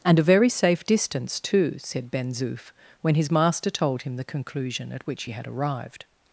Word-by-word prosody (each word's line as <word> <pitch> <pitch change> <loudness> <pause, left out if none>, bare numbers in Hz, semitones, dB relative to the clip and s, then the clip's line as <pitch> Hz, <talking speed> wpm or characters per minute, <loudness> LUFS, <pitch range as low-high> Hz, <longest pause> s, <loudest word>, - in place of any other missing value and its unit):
"And 175 -2 +7
a 165 - +6
very 195 +9 +7
safe 180 -8 +2
distance, 215 - 0
too," 190 -6 +2
said 125 -2 -7
Ben 130 -1 -4
Zoof, 125 -1 -6 0.3
when 160 -1 +3
his 155 -1 +2
master 165 +4 +3
told 140 -9 -1
him 130 -3 -7
the 130 +1 -7
conclusion 130 - -6
at - - -11
which - - -6
he - - -9
had - - -10
arrived. 140 -2 -6
145 Hz, 200 wpm, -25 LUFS, 130-175 Hz, 0.3 s, And